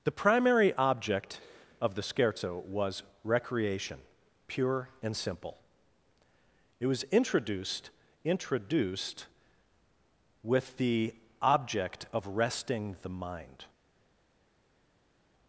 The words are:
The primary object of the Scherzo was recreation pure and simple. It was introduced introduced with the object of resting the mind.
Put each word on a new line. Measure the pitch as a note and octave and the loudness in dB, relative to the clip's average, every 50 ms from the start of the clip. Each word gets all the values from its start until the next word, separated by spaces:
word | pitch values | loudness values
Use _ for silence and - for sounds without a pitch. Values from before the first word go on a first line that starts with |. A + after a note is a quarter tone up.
| _ | _
The | D3+ | -4
primary | - - - G3+ A3 B3 B3 B3 B3 A#3 G#3 F#3 - | -4 2 4 4 4 6 4 6 6 6 6 4 4
object | - C3 C3+ C3 A#2 - A2 G2 G2 - - - - - - - - - - - _ | 4 2 2 2 0 0 -2 -2 -2 -2 -6 -16 -16 -16 -20 -20 -20 -20 -20 -6 _
of | A#2 A2 F#2+ | -2 -2 -2
the | G2+ | -4
Scherzo | - - - - B2 A2 G#2 - - F#2 F2 F2+ - | -6 -4 0 2 2 2 2 -2 -6 -6 -6 -8 -10
was | F#2 G2 G2+ G2+ G2 F#2 - - - _ _ - | -6 -4 -2 -2 -2 -4 -8 -14 -16 _ _ 0
recreation | G#2+ A2+ B2 - - B2+ A#2 G#2+ G2+ G2 F#2+ - - D#2+ C2 - - _ _ _ _ _ _ _ | 2 2 2 2 -2 -2 0 0 0 -2 -2 -6 -8 -10 -14 -16 -20 _ _ _ _ _ _ _
pure | - - - C3 B2+ C3 C3 B2+ - - - - | -8 -2 -2 0 0 0 -2 -6 -10 -14 -8 -6
and | G#2+ A2 | -6 -4
simple. | - - G#2+ F2+ - - D#2+ - - _ _ _ _ _ _ _ _ _ _ _ _ _ _ _ _ _ _ _ _ _ _ _ _ | -4 -4 -6 -6 -6 -10 -12 -12 -14 _ _ _ _ _ _ _ _ _ _ _ _ _ _ _ _ _ _ _ _ _ _ _ _
It | A#2+ | 0
was | C3 C3+ A#2 - - | 0 0 0 -2 2
introduced | - A3+ C4 - - D#3 A#2 A2 G2+ F#2 F#2 - - - - - _ _ _ _ _ _ _ | 4 4 4 4 0 0 0 0 -4 -4 -4 -6 -8 -8 -10 -16 _ _ _ _ _ _ _
introduced | D3+ F3+ F#3 - - C#3 A#2+ G2 G2 D#3 D#3+ A2 F#2 F#2 - - - - - - - _ _ _ _ _ _ _ _ _ _ _ _ _ _ _ _ _ _ _ _ _ _ - | 0 0 0 0 -2 -2 -2 0 0 2 2 2 0 -2 -4 -6 -8 -10 -12 -18 -20 _ _ _ _ _ _ _ _ _ _ _ _ _ _ _ _ _ _ _ _ _ _ -2
with | A2 B2 C3 - - - | 2 2 2 2 -2 -4
the | - B2+ B2 A#2 A2+ A2 A#2 - - - _ _ _ | 0 0 2 4 2 2 0 -4 -12 -20 _ _ _
object | - B2+ C#3+ D3+ C3 A2 - G#2 F#2 F2 - - - - - | 4 4 4 4 2 -2 -2 -2 -2 -2 -6 -12 -14 -4 -4
of | - F2+ | -4 -4
resting | G2 F#2+ G#2+ A2+ B2 - - - - B2+ A2 G#2+ G#2 F#2 - | -2 0 0 0 0 0 -6 -4 -4 -4 -4 -4 -6 -8 -8
the | - F#2 | -10 -10
mind. | F#2 F2+ F2+ F2 F2+ E2+ D#2 C2+ C2 - - - _ _ _ _ _ _ _ _ _ _ _ _ _ _ _ _ _ _ _ _ _ _ _ _ _ _ _ _ _ _ _ _ _ _ _ | -8 -8 -8 -8 -8 -10 -12 -14 -18 -20 -20 -20 _ _ _ _ _ _ _ _ _ _ _ _ _ _ _ _ _ _ _ _ _ _ _ _ _ _ _ _ _ _ _ _ _ _ _